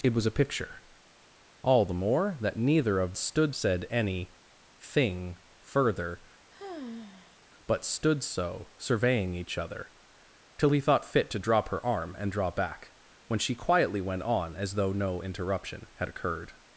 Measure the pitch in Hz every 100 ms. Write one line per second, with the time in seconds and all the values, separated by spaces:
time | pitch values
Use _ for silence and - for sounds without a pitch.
0 | 131 113 107 - 139 - - - - -
1 | - - - - - - - 127 95 90
2 | 98 139 202 151 104 - 127 160 117 95
3 | 92 92 - - 156 135 104 90 - 120
4 | 104 92 87 - - - - - - 151
5 | 120 90 90 90 - - - 139 127 87
6 | 85 87 - - - - 392 339 247 233
7 | 214 190 - - - - - 110 - -
8 | 156 147 - - 87 92 85 - - 113
9 | 120 123 92 87 87 - 85 - - -
10 | - - - - - - 147 143 139 135
11 | - 143 - 104 98 110 - 95 123 101
12 | 82 92 101 104 90 92 90 - - -
13 | - - - 110 - 120 - 175 110 98
14 | 92 92 - 110 82 80 98 98 98 98
15 | 98 90 95 92 92 98 - 87 - -
16 | - - 90 82 87 - -